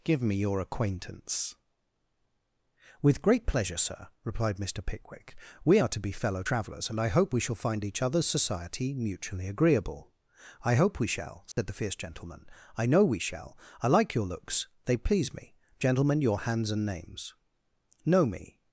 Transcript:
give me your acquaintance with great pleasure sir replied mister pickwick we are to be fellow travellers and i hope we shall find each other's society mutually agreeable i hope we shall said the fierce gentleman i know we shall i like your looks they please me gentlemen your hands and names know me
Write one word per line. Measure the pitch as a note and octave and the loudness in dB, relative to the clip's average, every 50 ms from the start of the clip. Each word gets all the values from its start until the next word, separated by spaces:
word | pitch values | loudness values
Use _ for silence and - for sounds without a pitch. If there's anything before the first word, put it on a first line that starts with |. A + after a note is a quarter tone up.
| _ | _
give | - D#3+ C3 | 0 0 2
me | B2 G#2+ G2 | 2 0 2
your | G2 G2+ G2+ G2 F#2+ | 2 0 0 0 -2
acquaintance | F2+ - - - A#2 G2+ G2 F2+ - - F#2+ - _ - - - - - - _ _ _ _ _ _ _ _ _ _ _ _ _ _ _ _ _ _ _ _ _ _ _ _ _ _ - - _ - | -2 -4 -2 -2 -2 -2 -2 -6 -8 -12 -14 -14 _ -6 -6 -4 -4 -6 -10 _ _ _ _ _ _ _ _ _ _ _ _ _ _ _ _ _ _ _ _ _ _ _ _ _ _ -20 -10 _ 4
with | C#3+ C3+ - | 4 4 6
great | - F#3+ B3+ A#3+ - | 4 4 4 4 2
pleasure | - - C3 G2 - E2+ | 0 0 0 -2 -2 0
sir | - - - - - - - _ _ _ | -2 -2 -2 -4 -8 -14 -18 _ _ _
replied | A#2 - - A#2 G#2+ G2 F#2 | -8 -4 0 0 0 0 -2
mister | G2+ F2+ - - | -4 -4 -4 -4
pickwick | - - - - - - - - _ - - - - - - - - | -4 -4 -4 -4 -10 -16 -18 -18 _ -18 -18 -18 -18 -20 -20 -2 2
we | C#3+ F#3+ | 4 4
are | G#3+ D#3 | 4 4
to | A#2 - G#2+ | 2 -2 -4
be | G2 G#2 | -4 -6
fellow | F#2 - - A2 F#2+ F#2 | -4 -2 -2 -2 -2 -2
travellers | F#2 - B2+ A#2 G#2 - C#2+ - - - | -2 -2 -2 -2 -2 -4 -6 -4 -4 -4
and | A#2 A2 | -2 -2
i | A2+ A2+ | -2 2
hope | F2+ E3 G3 - | 4 4 4 4
we | - A#2+ | 0 -2
shall | - - A#2 - - | -2 -2 -6 -2 -2
find | A#2+ A2 G#2+ G#2 | -2 -2 -2 -4
each | G#2 - - | -4 -4 -2
other's | B2+ B2+ C3+ E3+ D#3 - | -2 0 2 2 2 4
society | - F3+ E3+ - G2+ F2 E2+ - - - B2+ C3+ C#3+ | 4 4 2 2 0 -4 -6 -8 -6 -4 -4 -4 -2
mutually | C3 A#2 G#2+ F#2 - - - G2+ F#2 F#2 F#2+ | -2 -2 -2 -4 -6 -8 -8 -8 -6 -6 -6
agreeable | G2+ G#2+ D3+ E3+ D3 G#2+ F2+ D#2+ D2 D2 - _ _ _ _ _ _ _ - - - _ | 0 2 4 4 4 4 2 -4 -10 -10 -14 _ _ _ _ _ _ _ -20 -20 -20 _
i | - A#2 A#2+ | 0 2 4
hope | A#2+ E3+ G#3 - - | 4 4 4 2 -2
we | A#2+ | -2
shall | - - - F2 - - - - | -2 -2 -6 -6 -10 -14 -18 -18
said | - - - G2+ | -6 -6 -6 -4
the | - - - | -4 -6 -6
fierce | A#2 G2 - | -6 -6 -6
gentleman | - - F2 - - - E2+ D#2+ - - - - - - - - | -8 -10 -12 -12 -14 -14 -14 -14 -16 -18 -20 -20 -20 -20 -12 -6
i | - A2+ | -2 0
know | A#2+ C#3+ F#3+ G#3 | 4 6 6 6
we | E3 A2+ E2+ | 4 2 -2
shall | - - F2+ D#2+ - - - - - - - - | -4 -8 -8 -10 -14 -16 -20 -20 -20 -20 -10 -2
i | - A#2+ | 2 4
like | D3+ G#3+ A3+ - - | 4 4 4 2 -2
your | B2 G#2 | -2 -2
looks | F#2 F2 - _ - - - - _ _ _ _ | -2 -6 -8 _ -2 -2 -2 -2 _ _ _ _
they | - B2 A#2 | -2 -2 0
please | - - G#3 G3 C#3 - | 2 0 0 2 0 -2
me | - - - - _ _ _ _ _ _ | -6 -10 -16 -18 _ _ _ _ _ _
gentlemen | - B2+ B2+ B2+ C#3 C#3+ C#3+ D3+ | 0 2 2 4 4 2 2 2
your | C#3+ A2+ G2+ G2 | 2 2 0 0
hands | - A#2+ A#2 A2+ A2+ G#2+ | 0 -2 -2 0 -2 -2
and | G#2+ G#2+ G#2 | -2 -2 -2
names | G#2 F#2+ E2 D#2+ D#2+ F#2 - - - - _ _ _ _ _ _ _ _ _ _ _ _ _ _ | -2 -4 -6 -10 -14 -14 -12 -12 -12 -14 _ _ _ _ _ _ _ _ _ _ _ _ _ _
know | D3+ F3 F#3+ D#3+ | 2 4 4 4
me | A2+ F2+ - - - _ _ _ _ | 2 0 -6 -12 -16 _ _ _ _